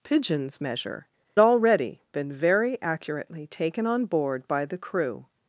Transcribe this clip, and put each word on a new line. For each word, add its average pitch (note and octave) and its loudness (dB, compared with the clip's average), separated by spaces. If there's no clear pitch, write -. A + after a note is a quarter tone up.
Pigeon's D#3 -2
measure B2 -6
already A3 4
been C#3+ -4
very G3 2
accurately D#3 -6
taken E3+ -4
on A#3+ 0
board C#3 -2
by C#3+ 0
the F3+ -8
crew. C3+ -4